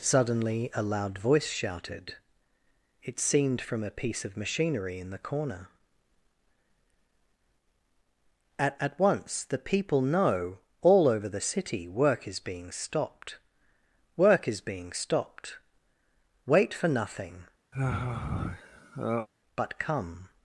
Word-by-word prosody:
Suddenly 115 -3 +2
a 115 - -1
loud 100 -2 -3
voice 145 +8 +4
shouted - - -6 0.9
it - - -8
seemed 140 -4 +3
from 115 -3 -4
a 100 - -6
piece 115 -4 -5
of 100 - -9
machinery 105 - -1
in 90 0 -11
the 95 - -10
corner 130 -12 -6 2.9
"At 140 0 0
at 140 +4 -3
once. 200 +1 +2
The - - -2
people 195 -9 +1
know 95 - +2 0.2
all 180 -2 +9
over 105 -1 +1
the 100 0 -6
city. 115 - -3
Work 125 +3 +2
is 95 -1 -5
being 90 -2 -10
stopped. - - -5 0.8
Work 190 -2 +7
is 105 -6 -2
being 90 -5 -9
stopped. - - -3 0.9
Wait - - +5
for - - +1
nothing, 90 +1 -4 2.1
but - - -4
come." 90 +2 -4
110 Hz, 110 wpm, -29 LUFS, 95-145 Hz, 2.9 s, all